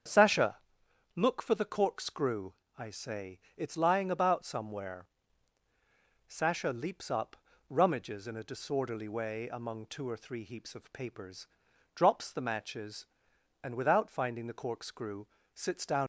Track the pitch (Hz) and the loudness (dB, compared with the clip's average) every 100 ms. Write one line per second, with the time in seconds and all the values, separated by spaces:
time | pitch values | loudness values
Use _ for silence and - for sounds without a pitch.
0 | - 208 208 - 110 - _ _ _ _ | 6 8 8 8 2 0 _ _ _ _
1 | _ - 233 - - 208 208 - 196 - | _ 2 2 2 0 0 0 2 2 2
2 | - - 135 110 95 _ _ - 117 - | -10 -2 -2 0 -6 _ _ -12 -12 -10
3 | - 104 95 92 _ - 160 160 165 190 | -8 -6 -8 -14 _ -8 -8 2 4 4
4 | 190 180 185 175 - 120 107 104 95 92 | 2 2 4 2 0 -6 -4 -6 -6 -10
5 | 90 _ _ _ _ _ _ _ _ _ | -14 _ _ _ _ _ _ _ _ _
6 | _ _ _ - 156 175 160 120 156 190 | _ _ _ 0 0 2 -2 -2 -6 -6
7 | - 120 113 - _ _ _ 139 185 131 | -4 -2 -4 -10 _ _ _ 4 4 4
8 | - 104 107 113 107 123 - 143 123 113 | -4 -8 -6 -8 -8 -10 -2 -2 -2 -4
9 | 107 113 110 110 120 120 117 110 110 - | -4 -4 -4 -4 -6 -6 -6 -8 -10 -8
10 | 127 113 - 120 98 117 - 113 - - | -6 -6 -8 -10 -8 -12 -12 -16 -16 -10
11 | 123 - 95 92 - _ _ _ _ - | -10 -8 -12 -14 -18 _ _ _ _ 6
12 | 175 - - - 123 110 - 120 104 - | 6 6 -8 -4 -2 -2 -4 -10 -10 -12
13 | - _ _ _ _ _ 127 120 127 190 | -18 _ _ _ _ _ -8 0 4 4
14 | 214 - 123 117 117 - 123 117 - - | 2 -2 -2 -2 -8 -6 -4 -4 -8 -6
15 | 110 101 104 _ _ - - 180 - 143 | -6 -6 -12 _ _ -6 -6 -4 0 0